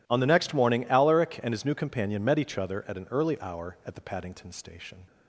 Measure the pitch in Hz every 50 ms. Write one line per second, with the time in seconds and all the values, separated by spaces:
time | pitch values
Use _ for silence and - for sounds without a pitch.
0 | _ _ 120 123 131 135 165 170 165 - 151 143 123 120 120 120 123 - 131 131
1 | 143 156 160 165 165 165 - - - 131 117 104 - 139 143 - 156 143 - 123
2 | 101 101 104 101 101 127 151 151 139 - - 101 95 90 95 104 - - 98 92
3 | 92 - 117 139 160 165 143 - 95 92 87 85 85 90 90 _ _ - - -
4 | - - 101 92 87 90 92 - - 90 85 - - - 85 87 - - 95 92
5 | 92 87 _ _ _